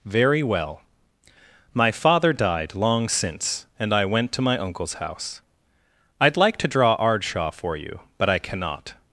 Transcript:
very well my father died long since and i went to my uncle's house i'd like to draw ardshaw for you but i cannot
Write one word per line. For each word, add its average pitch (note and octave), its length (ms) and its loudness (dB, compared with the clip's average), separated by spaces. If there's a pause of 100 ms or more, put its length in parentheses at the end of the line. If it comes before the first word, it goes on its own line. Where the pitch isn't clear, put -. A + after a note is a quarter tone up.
very B2 360 2
well F2+ 400 -2 (920)
my A#2 180 2
father E3 420 2
died F2 400 -2
long A2+ 340 0
since - 600 -6 (120)
and G#2+ 140 -2
i G2+ 120 2
went A2+ 280 0
to - 80 -4
my B2+ 160 0
uncle's F2+ 380 -6
house - 460 -10 (800)
i'd D3 160 4
like G#3 220 4
to - 80 -2
draw B2 300 4
ardshaw G#2 560 -2
for E2 240 -6
you - 240 -12 (160)
but G2 120 2
i F#2 100 2
cannot E2+ 560 -8 (180)